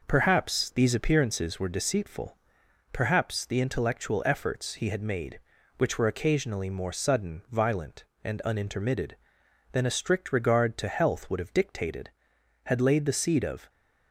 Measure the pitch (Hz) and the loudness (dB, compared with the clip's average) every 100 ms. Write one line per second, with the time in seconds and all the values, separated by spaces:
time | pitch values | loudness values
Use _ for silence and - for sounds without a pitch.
0 | - 143 190 185 - - - - 127 120 | 2 2 4 2 0 -6 -4 2 2 4
1 | - 156 123 - 82 - 95 92 - 104 | 4 4 4 -2 -4 -2 -4 -2 -2 -2
2 | 104 - - _ _ _ _ _ _ - | -4 -8 -10 _ _ _ _ _ _ -2
3 | 120 175 - - - 123 131 - 117 - | 2 2 2 -8 -2 -2 0 0 0 -2
4 | - 107 - 143 - - - - 110 101 | -4 -2 0 -2 -4 -6 -10 -6 -4 -4
5 | 107 92 69 - _ _ _ - 127 - | -4 -4 -6 -12 _ _ _ -2 -2 2
6 | 110 - 156 147 120 101 95 95 92 - | 0 2 0 0 -2 -4 -4 -4 -4 -2
7 | - 127 92 80 - 113 110 101 69 - | 0 0 0 -10 -4 0 2 0 -4 -14
8 | - _ - 107 - 110 101 101 107 120 | -20 _ -6 -4 -2 -2 -2 -2 -2 -2
9 | 76 - _ _ _ _ _ 131 127 - | -4 -10 _ _ _ _ _ 0 0 -2
10 | - 180 - 127 117 117 117 - 101 - | 0 0 2 0 4 4 2 0 -6 0
11 | 160 87 - 92 87 - 196 - 80 67 | 0 0 -4 -4 0 0 0 -4 -6 -6
12 | - _ _ _ _ _ - 123 127 151 | -12 _ _ _ _ _ -4 2 4 4
13 | 143 127 - 156 90 65 - _ _ _ | 2 0 2 2 0 -6 -14 _ _ _
14 | _ | _